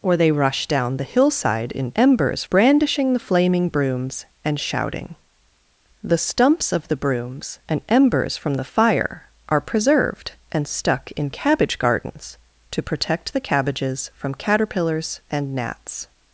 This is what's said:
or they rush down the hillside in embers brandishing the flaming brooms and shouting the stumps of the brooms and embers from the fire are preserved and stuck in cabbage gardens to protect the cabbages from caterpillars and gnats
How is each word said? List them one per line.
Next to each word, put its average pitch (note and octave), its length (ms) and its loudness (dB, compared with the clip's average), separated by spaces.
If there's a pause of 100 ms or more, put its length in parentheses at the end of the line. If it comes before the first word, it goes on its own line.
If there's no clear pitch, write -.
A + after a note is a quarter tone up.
or F3+ 160 2
they D#3+ 140 4
rush C#3+ 360 0
down C3 300 0
the C#3+ 60 -4
hillside C3+ 680 0
in B2+ 240 -4
embers A#3+ 540 4
brandishing C4+ 640 4
the B3 60 0
flaming F3+ 500 2
brooms C3 560 -2 (200)
and D3+ 140 0
shouting - 580 -6 (840)
the E3+ 140 2
stumps - 540 0
of E3+ 160 -4
the D3+ 100 -2
brooms C3 720 -4
and D#3 220 -2
embers A3+ 480 2
from C#3+ 180 -4
the C3 100 -4
fire - 580 0 (260)
are D3+ 120 2
preserved A3+ 720 0 (200)
and D3 140 0
stuck - 460 -2
in D3 180 -4
cabbage - 480 0
gardens - 580 -2 (340)
to - 120 -4
protect - 500 -4
the C4+ 80 0
cabbages C3+ 760 -2
from C3+ 200 -6
caterpillars F#3 920 -2
and C#3+ 260 -4
gnats - 520 -8 (260)